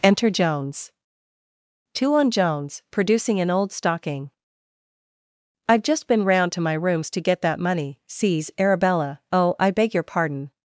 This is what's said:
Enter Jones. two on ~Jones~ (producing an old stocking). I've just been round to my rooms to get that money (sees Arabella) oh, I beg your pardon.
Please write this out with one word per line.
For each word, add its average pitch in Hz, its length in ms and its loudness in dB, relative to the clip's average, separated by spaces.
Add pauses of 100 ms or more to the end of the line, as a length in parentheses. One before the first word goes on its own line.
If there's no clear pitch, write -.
Enter 202 280 4
Jones. 147 640 -2 (1000)
two 277 200 0
on 294 160 4
~Jones~ 156 600 -2
(producing 214 500 0
an 175 100 0
old 190 240 0
stocking). 147 560 -4 (1400)
I've 226 140 4
just 311 260 -2
been 220 160 2
round 185 300 2
to 175 80 -4
my 160 120 0
rooms 165 360 -2
to 185 100 -6
get 180 220 0
that 160 180 -2
money 165 480 -4
(sees 165 500 -2
Arabella) 180 600 0 (120)
oh, 180 280 2
I 190 120 2
beg 220 220 0
your 170 100 0
pardon. 147 480 -4 (220)